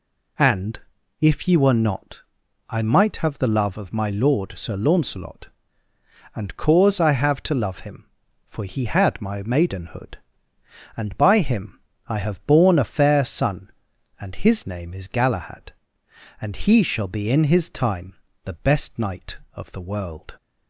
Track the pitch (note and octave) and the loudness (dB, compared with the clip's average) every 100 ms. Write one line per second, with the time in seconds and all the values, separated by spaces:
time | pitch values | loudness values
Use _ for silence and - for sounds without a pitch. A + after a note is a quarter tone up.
0 | _ _ _ - C#3 G2 G2+ - - _ | _ _ _ 2 2 2 -4 -8 -16 _
1 | _ _ D#3 - - E3+ C3+ A#2 A2 G2 | _ _ 2 2 2 4 4 4 2 -2
2 | _ - _ _ _ _ _ A2+ A2 C#3+ | _ -20 _ _ _ _ _ -4 2 4
3 | G#3+ - D#3+ C#3+ A#2+ G#2+ G#2 F#2+ F#2+ A2 | 2 0 -4 -2 0 2 0 -4 -8 -4
4 | G#2+ G2+ C3+ B2 F#2+ - - G2 A#2 F3+ | -2 0 0 0 -4 -8 -6 -2 0 0
5 | D3 F#2+ E2+ - - _ _ _ _ _ | -2 -6 -12 -16 -20 _ _ _ _ _
6 | _ _ - - G2+ - - E3+ G3+ F#3+ | _ _ -14 -10 -8 -2 4 6 4 4
7 | D#3+ C3 D3 C#3 - C#3 G2+ F#2 G#2 G2 | 2 2 0 -2 -2 -2 -2 -4 -14 -16
8 | _ _ _ _ _ - G2+ C3+ A#2+ E3+ | _ _ _ _ _ -10 -6 -4 -2 2
9 | F#3+ - G2+ G2+ G2+ B2+ F3 F#2+ E2+ - | 0 0 -8 -6 -2 0 0 -2 -8 -14
10 | - - _ _ _ _ _ - - - | -14 -18 _ _ _ _ _ -20 -14 -8
11 | G#2+ - D3+ A3 E3 A2 F#2+ - _ _ | -8 2 4 4 2 -2 -4 -18 _ _
12 | - G#2+ G2 F#2+ - D3+ F#3 E3+ A2+ - | -6 -4 -4 -6 4 6 6 4 0 2
13 | C#3+ D3 C3 - A#2 F#2+ F#2+ _ _ _ | 2 2 0 -2 -2 -4 -14 _ _ _
14 | _ _ G2+ - G#3 A3+ - F2 E2+ F#2 | _ _ -10 2 2 2 -2 -8 -10 -8
15 | F#2 A#2+ B2+ F#2+ - - - _ _ _ | -6 0 0 0 -6 -16 -20 _ _ _
16 | _ - - _ G#2 - - A#3 F#3 - | _ -20 -20 _ -8 -2 4 4 4 -2
17 | G2 G#2 G#2 C#3 D3+ F3+ E3 - A#2+ F2+ | -4 -4 0 2 4 2 0 -2 -2 -2
18 | F2+ - _ _ - F2 C3+ D3 - - | -10 -18 _ _ -12 -4 0 0 -2 -4
19 | G#2 F2+ - - - - F#2+ G2 F2+ G#2 | -4 -6 -12 -16 -14 -14 -12 -12 -6 -6
20 | F#2 D#2 - - _ _ | -6 -10 -14 -20 _ _